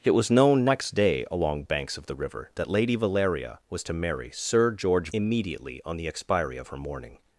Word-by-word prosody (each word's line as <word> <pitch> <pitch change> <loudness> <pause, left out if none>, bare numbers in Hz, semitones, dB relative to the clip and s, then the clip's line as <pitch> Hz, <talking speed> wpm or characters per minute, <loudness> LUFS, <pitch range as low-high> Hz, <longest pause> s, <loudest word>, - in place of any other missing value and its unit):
It - - +5
was 115 0 +3
known 135 +1 +7
next 135 0 +1
day 105 - +3
along 75 -1 -1
banks 75 -3 -2
of - - -14
the - - -8
river - - -8
that - - -4
Lady 110 +6 +2
Valeria 100 -4 -1
was - - -6
to 85 - -6
marry 85 0 -4
Sir 115 0 +3
George 90 -5 0
Immediately 105 - -3
on 85 +1 -7
the 85 -1 -6
expiry 65 -4 -2
of 65 0 -12
her 65 - -11
mourning. 70 -2 -11
95 Hz, 205 wpm, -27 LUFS, 80-115 Hz, -, known